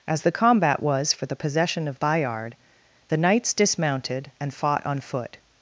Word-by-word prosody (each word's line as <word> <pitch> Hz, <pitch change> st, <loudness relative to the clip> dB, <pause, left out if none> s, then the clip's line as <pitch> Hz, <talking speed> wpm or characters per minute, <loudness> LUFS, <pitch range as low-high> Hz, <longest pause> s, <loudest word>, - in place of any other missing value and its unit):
As 155 Hz, -1 st, -2 dB
the 170 Hz, -, +4 dB
combat 215 Hz, -, +4 dB
was 145 Hz, +1 st, +2 dB
for 135 Hz, -, -8 dB
the 140 Hz, -, -6 dB
possession 160 Hz, +3 st, -1 dB
of 135 Hz, -1 st, -9 dB
Bayard, 130 Hz, -7 st, -1 dB, 0.5 s
the 155 Hz, -, 0 dB
knights 195 Hz, +8 st, +3 dB
dismounted 140 Hz, -9 st, 0 dB
and 140 Hz, -2 st, -6 dB
fought 145 Hz, 0 st, -1 dB
on 140 Hz, -1 st, -3 dB
foot. 130 Hz, -, -8 dB
150 Hz, 170 wpm, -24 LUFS, 135-165 Hz, 0.5 s, the